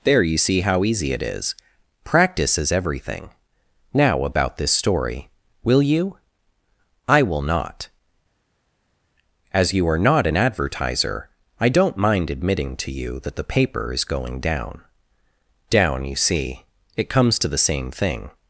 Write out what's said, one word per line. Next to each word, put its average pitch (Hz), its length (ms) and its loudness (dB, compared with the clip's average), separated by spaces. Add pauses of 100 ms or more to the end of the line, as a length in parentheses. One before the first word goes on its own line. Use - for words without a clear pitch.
"There, 135 200 4
you 80 140 2
see 92 240 2
how 92 220 2
easy 98 300 0
it 62 100 -4
is! 50 320 -6 (500)
Practice 160 540 2
is 76 140 -2
everything. 87 580 -4 (640)
Now, 113 320 2
about 69 340 -2
this 71 140 -2
story, 67 580 -2 (320)
will 131 200 4
you" 160 340 0 (920)
"I 143 140 6
will 80 200 0
not. - 460 -4 (1700)
As 92 200 2
you 90 160 2
are 80 100 2
not 127 260 2
an 78 120 2
advertiser, 67 920 -2 (300)
I 117 80 2
don't 180 300 2
mind 98 320 2
admitting 71 480 -2
to - 140 -8
you 64 300 -6
that - 140 -10
the - 80 -6
paper 113 480 -2
is 65 140 -4
going 64 340 -4
down 71 420 -4 (880)
down. 73 360 2
You 69 100 -6
see 67 480 -2 (320)
it - 140 -4
comes 123 300 4
to 85 100 -2
the 71 80 -2
same 67 340 -2
thing. 65 400 -4 (200)